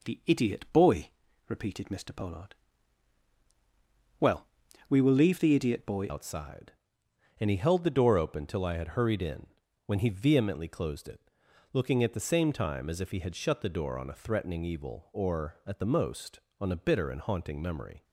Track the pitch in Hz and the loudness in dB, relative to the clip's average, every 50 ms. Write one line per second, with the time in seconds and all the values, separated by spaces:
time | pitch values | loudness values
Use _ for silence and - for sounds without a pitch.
0 | _ - - - _ - 165 - 117 101 98 - - - - 151 180 165 110 78 | _ -8 -8 -4 _ 0 2 2 2 0 0 -4 -10 4 6 8 8 8 6 2
1 | - - _ _ _ _ _ _ _ _ 113 - - 104 - - 101 - 95 90 | -4 -12 _ _ _ _ _ _ _ _ -8 -6 -6 -8 -6 -8 -8 -8 -8 -10
2 | - - - - 101 90 85 82 92 - - _ _ _ _ _ _ _ _ _ | -10 -12 -10 -10 -8 -8 -8 -12 -14 -16 -20 _ _ _ _ _ _ _ _ _
3 | _ _ _ _ _ _ _ _ _ _ _ _ _ _ _ _ _ _ _ _ | _ _ _ _ _ _ _ _ _ _ _ _ _ _ _ _ _ _ _ _
4 | _ _ _ _ 160 127 90 - - _ _ _ _ _ - _ - _ 143 135 | _ _ _ _ 2 2 2 2 -6 _ _ _ _ _ -20 _ -2 _ 4 6
5 | 131 135 135 131 156 180 180 - - 156 147 139 - 123 120 - - - 101 98 | 6 6 6 6 6 6 4 4 4 4 4 4 4 0 -2 -2 -4 -4 -4 -4
6 | 95 - 71 73 - - - 82 73 71 - 50 - - _ _ _ _ _ _ | -2 -4 -6 -8 -8 -8 -10 -8 -10 -10 -16 -18 -20 -20 _ _ _ _ _ _
7 | _ _ _ _ _ _ _ _ 110 104 101 92 92 160 185 180 170 170 127 135 | _ _ _ _ _ _ _ _ 0 0 0 2 4 2 2 4 2 2 4 4
8 | 123 120 107 87 80 76 - 78 73 - - 101 92 87 85 82 82 80 - 123 | 6 6 6 4 2 0 -4 -8 -8 -4 -4 -4 -2 -2 -2 -4 -6 -4 -2 0
9 | 120 113 110 92 92 80 67 64 - _ _ _ _ _ _ _ _ - 104 101 | 0 0 0 0 -2 -6 -6 -8 -14 _ _ _ _ _ _ _ _ -4 -2 0
10 | 110 120 95 95 107 143 156 135 110 101 80 71 82 80 - - 90 78 73 69 | 0 0 -2 2 2 4 4 4 4 2 -4 -6 -8 -10 -6 -4 -4 -4 -4 -8
11 | - - 57 - _ _ _ _ _ _ _ _ _ _ - 131 123 - 135 123 | -12 -16 -16 -16 _ _ _ _ _ _ _ _ _ _ -4 -2 0 2 2 2
12 | 120 113 - 107 - - 170 170 165 156 139 - 101 78 71 64 65 76 82 87 | 2 0 0 -4 -2 0 2 2 2 2 0 0 -4 -4 -4 -6 -6 -6 -6 -6
13 | 95 - - 92 80 90 82 - - 165 151 - - 98 78 85 76 67 64 64 | -6 -6 -6 -6 -6 -6 -8 -4 -2 -2 -2 -2 -4 -6 -4 -4 -4 -4 -6 -6
14 | 65 67 71 - - - 110 101 - 90 85 82 85 85 85 73 71 65 55 - | -8 -10 -12 -12 -6 -2 -2 -2 -2 -4 -6 -4 -4 -4 -6 -6 -8 -10 -12 -12
15 | - _ - 101 98 92 85 80 76 73 - _ _ 98 98 _ 95 104 143 170 | -16 _ -6 -4 -2 -2 -2 -2 -4 -8 -10 _ _ -12 -8 _ -2 0 0 0
16 | 107 64 - - - - - - _ _ _ _ 101 92 90 82 _ 170 165 110 | -2 -2 -6 -12 -16 -16 -18 -20 _ _ _ _ -2 -2 -2 -2 _ 0 0 0
17 | 80 67 64 71 - - 101 87 - - 76 71 80 90 85 71 53 50 - - | 0 -4 -6 -6 -4 -4 -4 -4 -4 -6 -8 -6 -4 -6 -6 -6 -10 -12 -16 -18
18 | _ _ | _ _